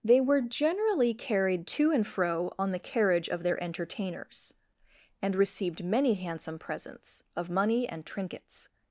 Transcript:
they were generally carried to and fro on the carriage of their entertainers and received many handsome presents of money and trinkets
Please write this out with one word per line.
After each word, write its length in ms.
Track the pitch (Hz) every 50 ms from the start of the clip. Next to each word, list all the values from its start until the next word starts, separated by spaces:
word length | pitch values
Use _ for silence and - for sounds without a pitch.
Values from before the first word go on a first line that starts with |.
| -
they 160 | 214 240 262
were 220 | 262 262 285 277
generally 720 | 247 233 - - 285 311 349 403 427 440 415 311 247 240 226
carried 540 | 226 - - 226 190 190 190 185 175 170
to 240 | - - - 294 311
and 140 | 320 247 208
fro 480 | - - - 180 175 170 165 180 180 -
on 140 | - 196 196
the 80 | 185 175
carriage 500 | - - - 240 214 190 175 175 175 -
of 140 | 180 170 170
their 180 | 175 175 - 175
entertainers 920 | 175 170 - 170 170 - - 196 185 170 135 - _ - - - - - _ _ _ _ _ - _ _ - - _ _ _
and 140 | - 202 190
received 480 | 190 196 190 - - 202 175 160 185 175
many 320 | 180 202 247 285 269 208
handsome 420 | 180 180 175 165 165 - 160 160
presents 680 | 160 - - 156 156 - - - - - - - - _ _ _
of 140 | 175 170 175
money 380 | 175 190 202 214 226 240 254
and 180 | - - 160 160
trinkets 640 | - - 202 190 180 - - _ - - - - - _ _ _ _